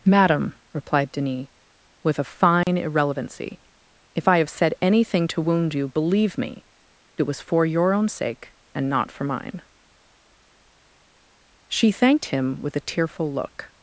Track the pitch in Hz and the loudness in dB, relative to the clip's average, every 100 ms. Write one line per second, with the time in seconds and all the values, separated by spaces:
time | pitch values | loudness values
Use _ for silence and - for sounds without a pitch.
0 | 190 196 185 147 139 - _ 151 - 147 | 6 6 6 2 -2 -8 _ -12 -2 -2
1 | 139 - 139 127 135 _ _ _ _ _ | -2 -4 -4 -6 -10 _ _ _ _ _
2 | 160 147 139 - 180 175 175 180 156 151 | -4 -2 -6 2 4 4 2 0 0 0
3 | 143 139 - - - - _ _ _ _ | 0 -2 -8 -10 -12 -12 _ _ _ _
4 | _ - 190 175 151 - 165 - 185 214 | _ -2 2 2 2 0 -2 2 2 2
5 | 226 175 165 - 160 170 165 139 139 156 | 2 0 -2 -2 0 0 0 -2 -2 -2
6 | 160 202 214 - - - _ _ _ _ | 0 2 0 -2 -8 -10 _ _ _ _
7 | _ - 143 143 - 165 165 160 180 202 | _ -4 -4 -4 -2 0 2 2 2 2
8 | 214 - 117 113 - _ _ - 135 135 | 0 -2 -6 -6 -16 _ _ -6 -2 -2
9 | - - 143 135 - 175 _ _ _ _ | -4 -6 -6 -4 -8 -14 _ _ _ _
10 | _ _ _ _ _ _ _ _ _ _ | _ _ _ _ _ _ _ _ _ _
11 | _ _ _ _ _ _ _ - 226 - | _ _ _ _ _ _ _ 0 0 4
12 | 254 294 - 135 131 135 147 143 - - | 2 2 0 -2 -2 -4 -6 -6 -6 -4
13 | 165 - 156 139 - - - _ | -4 -4 -4 -4 -8 -10 -18 _